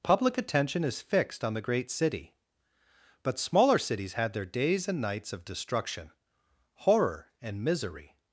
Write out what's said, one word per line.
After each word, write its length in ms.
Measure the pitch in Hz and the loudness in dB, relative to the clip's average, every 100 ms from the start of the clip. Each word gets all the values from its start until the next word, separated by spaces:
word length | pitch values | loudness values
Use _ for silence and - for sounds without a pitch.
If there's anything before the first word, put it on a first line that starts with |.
Public 340 | - 190 254 254 | 4 4 4 0
attention 460 | - 143 147 175 | 0 0 2 0
is 180 | 156 110 | -2 -4
fixed 420 | - 190 - - | 0 0 0 -4
on 100 | 117 | -4
the 80 | 110 | -2
great 320 | 107 123 127 | 0 -2 -2
city; 440 | - 160 92 76 _ _ _ _ _ _ _ _ _ | 0 0 0 -10 _ _ _ _ _ _ _ _ _
but 160 | 139 - | -4 -4
smaller 400 | - 180 269 240 | 2 4 6 4
cities 340 | - 107 98 | 2 -4 -4
had 200 | - 113 | -2 -2
their 120 | 104 | -2
days 420 | 92 123 143 190 185 | -4 -2 0 0 -2
and 140 | 180 | -2
nights 320 | 107 101 - | -2 -4 -6
of 100 | 95 | -10
destruction, 680 | 85 95 - 117 - - 78 _ _ _ _ _ _ | -8 -10 -4 -4 -4 -10 -12 _ _ _ _ _ _
horror 580 | _ - 220 135 78 - _ | _ 4 4 4 -2 -14 _
and 240 | 113 101 | -8 -2
misery. 500 | 127 170 107 76 71 _ _ | -2 0 -4 -8 -18 _ _